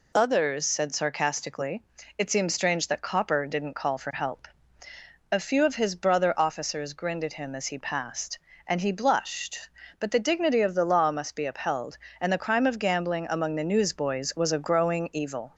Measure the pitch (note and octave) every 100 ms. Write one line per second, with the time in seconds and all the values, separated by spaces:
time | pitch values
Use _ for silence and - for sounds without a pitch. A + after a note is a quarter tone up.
0 | _ G#3 B3 A#3 D3+ C#3 - - D3+ -
1 | D3+ - D3 - D3+ - C#3 G3+ _ -
2 | - - G3+ G#3 F#3 - F3+ E3+ D#3+ -
3 | - F#3 G#3+ D3 C#3 D3 D3 - C#3+ C3+
4 | - - C#3 - - _ _ _ - -
5 | - - _ G3+ - C4+ D4+ B3 G#3+ F#3
6 | F#3+ F3+ F3+ - D#3+ - D3+ D#3 D3 C#3+
7 | F3 E3+ D#3 - C#3 C3+ - C#3 - C#3+
8 | A#2+ - - - _ - - F3 G3+ F#3
9 | B3+ G#3+ - - - - - - - _
10 | G#3+ A#3+ A3+ E4+ E4 A#3+ G3+ F3+ F3 F3+
11 | D#3 D3+ D3 - C#3+ - F3 C3+ A#2+ -
12 | - - F#3 F#3 - A3+ C4 A3+ G3+ F3+
13 | F3 E3+ E3 E3 D#3 D#3 D#3+ G#3+ G3 -
14 | C#3+ C3 C3+ - E3 D#3 D3 E3 E3+ E3+
15 | E3+ D3+ D3 C3+ B2